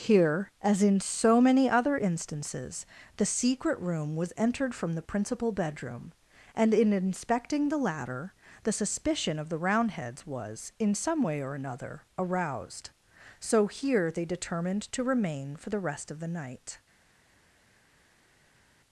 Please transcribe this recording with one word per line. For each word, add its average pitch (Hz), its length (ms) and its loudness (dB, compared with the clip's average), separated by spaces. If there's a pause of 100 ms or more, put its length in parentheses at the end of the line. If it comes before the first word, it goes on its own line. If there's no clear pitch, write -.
Here, 180 540 6
as 196 200 4
in 196 200 6
so 233 400 4
many 262 280 6
other 247 280 2
instances, 156 880 -4 (320)
the 208 80 2
secret 262 560 0
room 156 340 -2
was 175 220 -2
entered 247 360 0
from 170 200 -4
the 165 100 -4
principal 226 480 -2
bedroom, 147 640 -6 (420)
and 220 200 4
in 214 180 6
inspecting 240 760 0
the 311 100 0
latter 151 560 -4 (280)
the 214 140 0
suspicion 208 640 -2
of 151 100 -8
the 165 80 -4
Roundheads 180 680 -2
was 113 520 -10
in 208 140 4
some 320 300 0
way 156 200 0
or 135 140 -6
another 135 480 -10 (160)
aroused, 175 720 -4 (480)
so 208 300 4
here 208 420 0
they 170 140 -2
determined 180 680 -4
to 254 140 -4
remain 160 500 -2
for 165 160 -12
the 208 100 -2
rest 147 300 -6
of 151 80 -12
the 165 100 -8
night. 147 520 -10 (2000)